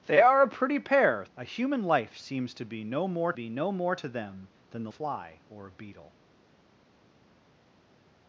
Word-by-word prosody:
"They -, -, +6 dB
are 265 Hz, +2 st, +9 dB
a 275 Hz, -, +6 dB
pretty 275 Hz, +2 st, -1 dB
pair. 275 Hz, 0 st, +4 dB
"A -, -, -12 dB
human 260 Hz, +2 st, -3 dB
life 115 Hz, -, +1 dB
seems 130 Hz, -1 st, -7 dB
to 125 Hz, -, -11 dB
be 110 Hz, 0 st, -11 dB
no 110 Hz, -, -3 dB
more 175 Hz, -1 st, -1 dB
be 120 Hz, -5 st, -11 dB
no 145 Hz, -, -3 dB
more 180 Hz, -1 st, -1 dB
to 170 Hz, -5 st, -9 dB
them 100 Hz, -6 st, -11 dB, 0.2 s
than 115 Hz, -1 st, -9 dB
the 110 Hz, -, -10 dB
fly 105 Hz, -, -9 dB
or 105 Hz, -2 st, -18 dB
a -, -, -22 dB
beetle." 100 Hz, +1 st, -20 dB
130 Hz, 175 wpm, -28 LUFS, -, 0.2 s, are